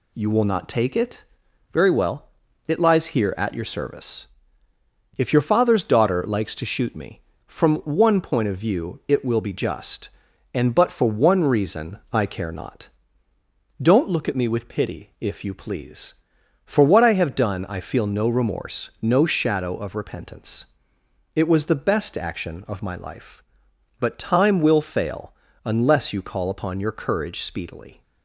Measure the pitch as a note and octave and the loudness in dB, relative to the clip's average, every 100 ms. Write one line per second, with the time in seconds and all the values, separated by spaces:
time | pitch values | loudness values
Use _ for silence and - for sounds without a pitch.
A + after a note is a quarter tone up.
0 | _ - G#2 A2 G2+ F#2 - A#2+ B2+ A3+ | _ -4 0 2 2 -2 -2 -2 0 0
1 | A#3+ - _ _ _ _ _ D#3+ F#3+ C3+ | -4 -6 _ _ _ _ _ 2 2 2
2 | F2 B2+ _ _ _ _ - D#3+ E3 D#3+ | 0 -4 _ _ _ _ -6 2 4 4
3 | - B2+ G2+ - G2+ A#2+ A2 - C2+ - | 2 0 0 0 -4 -4 -8 -6 -8 -10
4 | - - - _ _ _ _ _ _ _ | -14 -16 -18 _ _ _ _ _ _ _
5 | _ - B2+ D3+ C#3+ G#3+ A#3+ A3 - A#2 | _ -4 2 2 4 2 4 2 4 4
6 | G#2+ F2+ F#2+ G#2 A2 - A2+ - B2 D#2+ | 4 2 -2 -4 -4 -6 -6 -4 -4 -6
7 | B1+ - _ _ _ - D#3+ D3+ D#3 D#3 | -14 -16 _ _ _ 0 2 2 -2 2
8 | A3 G3+ - B2+ G#2+ F#2+ A2 F#2 E2 - | 4 4 0 0 0 -2 -2 -2 -4 -10
9 | - C#3+ C3 A2+ G2+ F2 A2 D#2 - - | 0 0 2 -2 -2 -4 -4 -4 -8 -12
10 | - _ _ _ _ - B2 A#2+ F3+ - | -14 _ _ _ _ 0 2 4 2 2
11 | A#2+ G#2+ D3+ F#3+ D3+ A#2 F#2 E2 D#2+ G2 | 0 4 4 4 2 2 0 -6 -10 -12
12 | _ A2 G2+ - E2+ D#2+ - - - _ | _ -2 -2 -4 -8 -8 -12 -16 -20 _
13 | _ _ _ _ _ _ _ _ C3+ G#3 | _ _ _ _ _ _ _ _ 6 6
14 | - E3 D3 C3+ A#2+ A2+ - - B2+ D2+ | 4 -2 -2 -2 0 -2 -4 -2 -2 -4
15 | - _ G2+ F#2+ G2+ F#2 - F2+ C2 - | -14 _ -6 -4 -8 -8 -8 -8 -8 -16
16 | - _ _ _ _ _ _ - C#3+ G3+ | -18 _ _ _ _ _ _ 4 6 8
17 | A#3+ F#3+ D#3+ B2 A2 F#2 F#2+ G2 - B2+ | 6 4 0 2 0 0 -4 -8 -2 -2
18 | G#2 G2+ A2+ A#2+ A#2 E2+ - - - _ | 0 0 0 0 -2 -4 -8 -12 -14 _
19 | A2 B2+ E3 - A#2+ G2+ F2+ F#2 G2+ G#2+ | 0 2 2 0 -2 -2 -4 -6 -6 -8
20 | G2+ F2 D#2 - - - - _ _ _ | -8 -12 -14 -14 -14 -14 -16 _ _ _
21 | _ _ _ - D#3+ D#3+ D3 D3 - G#3 | _ _ _ -2 2 2 2 0 2 0
22 | - - E2 - - E2 G#2 F#2+ F#2+ F2+ | -2 -6 -8 -6 -8 -8 -10 -8 -6 -8
23 | E2 D#2+ - - _ _ _ _ _ _ | -10 -14 -20 -20 _ _ _ _ _ _
24 | A#2 - - F3+ G#3 F#3+ D#3 D#3 D3+ B2 | -4 -4 0 2 4 4 4 4 2 -4
25 | D#2+ - - _ _ _ A#2 A2+ B2 D3 | -4 -6 -14 _ _ _ -2 0 4 2
26 | - G2+ - G2+ F2+ G2 G2 F#2+ G#2 - | 0 -6 -6 -4 -4 -4 -6 -4 -6 -6
27 | - F#2+ D#2 F2 - G2+ E2+ D#2+ - - | -4 -2 -4 -8 -8 -8 -10 -14 -20 -20
28 | _ _ | _ _